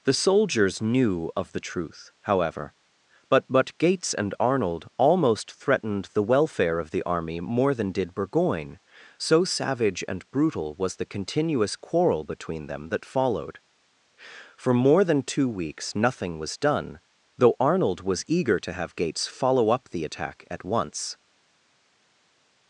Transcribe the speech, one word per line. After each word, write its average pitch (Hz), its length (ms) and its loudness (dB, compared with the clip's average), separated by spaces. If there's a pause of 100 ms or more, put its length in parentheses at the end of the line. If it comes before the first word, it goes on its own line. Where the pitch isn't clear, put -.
The 135 100 2
soldiers 170 680 2
knew 110 540 0
of 92 160 -4
the - 80 -6
truth, - 520 -10 (100)
however; 82 520 -2 (560)
but 135 180 4
but 131 300 0
Gates 180 360 0
and 101 260 -2
Arnold 110 480 0 (100)
almost 139 540 2
threatened 104 640 -2
the 104 100 2
welfare 101 560 2
of 80 100 -8
the 92 140 -4
army 85 360 -4
more 120 360 0
than 101 160 -2
did 90 240 -4
Burgoyne, 98 640 -4 (400)
so 165 260 2
savage 120 640 -2
and 92 240 -8
brutal 101 440 -2
was 92 200 -2
the 92 100 -6
continuous 120 680 -2
quarrel 147 480 2
between 80 440 -8
them 71 220 -10
that - 160 -4
followed. 107 540 -2 (1000)
For 127 160 0
more 135 300 6
than 151 200 2
two 139 240 -2
weeks 90 480 -8
nothing 104 440 -2
was - 180 -8
done, 82 420 -2 (380)
though 117 220 6
Arnold 131 420 0
was 92 240 -2
eager 139 320 0
to - 140 -6
have 85 240 -8
Gates 82 320 -4
follow 127 420 0
up 127 200 0
the 82 140 -6
attack 71 460 -10
at 87 140 -10
once. 90 540 -6 (1500)